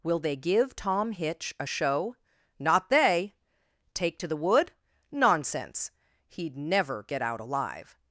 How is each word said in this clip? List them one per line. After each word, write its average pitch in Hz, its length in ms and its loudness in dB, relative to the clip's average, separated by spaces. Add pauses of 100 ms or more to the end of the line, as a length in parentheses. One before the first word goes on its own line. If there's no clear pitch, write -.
Will 170 160 0
they 147 160 -2
give 185 400 2
Tom 202 380 0
Hitch 170 460 -6
a 143 60 -4
show? 151 520 -2 (420)
Not 160 320 2
they! 208 440 4 (600)
Take 170 260 -2
to 175 80 -6
the 156 100 -2
wood? 202 340 4 (400)
Nonsense! 160 800 0 (360)
He'd 160 280 -10
never 143 480 -2
get 135 180 -6
out 117 200 -2
alive. 117 560 -6 (140)